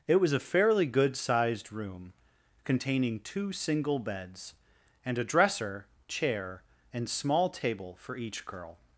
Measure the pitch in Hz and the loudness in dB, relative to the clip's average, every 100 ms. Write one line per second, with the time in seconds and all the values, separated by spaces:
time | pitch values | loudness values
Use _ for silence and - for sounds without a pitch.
0 | - 185 175 139 - 175 220 214 156 131 | 4 4 6 2 2 4 4 4 4 4
1 | 139 127 - 120 117 110 - 107 98 92 | 4 2 2 2 4 0 -6 -8 -8 -8
2 | 90 - _ _ _ _ - 127 139 131 | -14 -18 _ _ _ _ 0 0 2 0
3 | 127 110 - 196 202 185 - 151 147 143 | 0 -2 -6 -4 -4 -4 -2 0 0 -2
4 | 107 98 92 92 - _ _ _ _ _ | -2 -8 -10 -14 -18 _ _ _ _ _
5 | 127 123 120 160 196 - 107 98 - _ | -4 -2 2 4 4 4 -6 -6 -12 _
6 | - - 151 107 92 92 _ _ _ 120 | -12 -2 0 0 -6 -12 _ _ _ -6
7 | 117 - 143 156 185 - 123 104 92 90 | -6 -4 0 2 0 0 -4 -2 -8 -12
8 | - 123 117 - - 95 85 82 _ | -12 -8 -8 -8 -10 -10 -12 -16 _